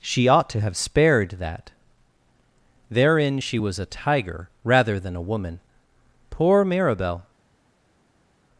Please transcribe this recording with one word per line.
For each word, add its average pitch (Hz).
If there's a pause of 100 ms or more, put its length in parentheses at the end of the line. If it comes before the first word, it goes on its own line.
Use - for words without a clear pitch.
She 123
ought 151
to 107
have 104
spared 147
that. 85 (1160)
Therein 139
she -
was 104
a 95
tiger 90 (160)
rather 113
than 90
a 87
woman. 90 (720)
Poor 196
Mirabel!" 107 (1300)